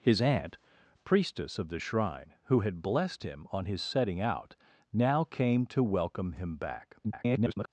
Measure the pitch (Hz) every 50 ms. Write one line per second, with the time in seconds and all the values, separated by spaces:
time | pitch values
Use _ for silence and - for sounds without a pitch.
0 | _ 123 110 95 113 - 123 92 76 82 - - _ _ _ _ _ _ _ _
1 | _ - 185 202 180 - - - 78 - - - 95 76 82 82 - - - 113
2 | 107 92 69 67 67 - - _ _ - 127 117 98 107 90 85 80 92 110 147
3 | 185 180 - - - 82 71 71 80 - - 95 92 95 101 87 - - - 135
4 | 123 101 87 90 101 117 90 62 - - - _ _ _ _ _ _ _ - 107
5 | 123 131 143 151 160 _ - - 131 123 120 123 123 - - 135 127 107 95 90
6 | 85 87 - - 95 90 78 - 92 85 80 76 - 73 64 55 - _ - _
7 | - 110 - - - 120 123 104 110 101 - 101 98 -